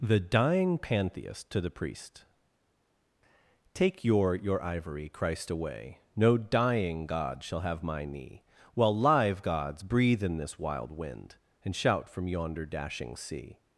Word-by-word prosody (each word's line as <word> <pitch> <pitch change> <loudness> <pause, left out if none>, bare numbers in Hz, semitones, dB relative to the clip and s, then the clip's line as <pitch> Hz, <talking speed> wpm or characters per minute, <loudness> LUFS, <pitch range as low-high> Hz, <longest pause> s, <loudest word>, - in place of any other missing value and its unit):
THE 110 -3 +5
DYING 170 - +3
PANTHEIST 100 -9 -3
TO - - 0
THE - - -3
PRIEST - - -10 1.5
Take 185 0 +2
your 100 -6 +5
your 95 +1 -1
ivory 80 -3 -6
Christ 80 +3 -3
away: 80 -8 -7
No 115 +2 +6
dying 110 -8 +1
god 70 -5 -4
shall 80 - -5
have 85 -1 -4
my 80 -3 -4
knee, 70 -2 -12 0.3
While 110 -3 +4
live 110 -7 +5
gods 75 -3 -3
breathe 120 +2 +3
in 85 -4 -1
this 75 -2 -7
wild 70 -4 -5
wind 80 -2 -11 0.3
And - - -4
shout - - +2
from 90 -1 -6
yonder 80 -2 -4
dashing - - -7
sea. - - -10
90 Hz, 145 wpm, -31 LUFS, 80-110 Hz, 1.5 s, No